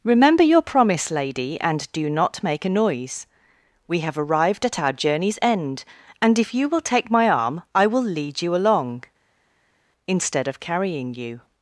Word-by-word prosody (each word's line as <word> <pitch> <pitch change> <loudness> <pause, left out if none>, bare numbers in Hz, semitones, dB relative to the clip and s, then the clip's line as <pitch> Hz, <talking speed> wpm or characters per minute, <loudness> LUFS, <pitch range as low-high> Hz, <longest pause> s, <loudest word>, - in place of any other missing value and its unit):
"Remember 275 +9 +6
your 325 0 +6
promise, 205 - +2
lady, 135 -2 -4
and 155 -3 -2
do 155 -2 -4
not 155 +2 -1
make 150 +4 -3
a 190 - -2
noise. 185 - -2 0.6
We 170 +2 -2
have 155 -1 -6
arrived 160 - 0
at 245 - -2
our 135 -1 0
journey's 155 +10 -1
end, 170 - -1 0.4
and 225 0 +4
if 230 +1 0
you 280 +3 0
will 335 - +1
take 245 -7 -1
my 230 -1 +4
arm, 155 - 0
I 195 +1 +5
will 250 +5 +1
lead 150 - -5
you 175 +1 -1
along, 180 - 0 1.0
instead 170 -7 -1
of 135 0 -6
carrying 170 -8 -4
you." 120 -1 -11
175 Hz, 170 wpm, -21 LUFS, 145-225 Hz, 1.0 s, Remember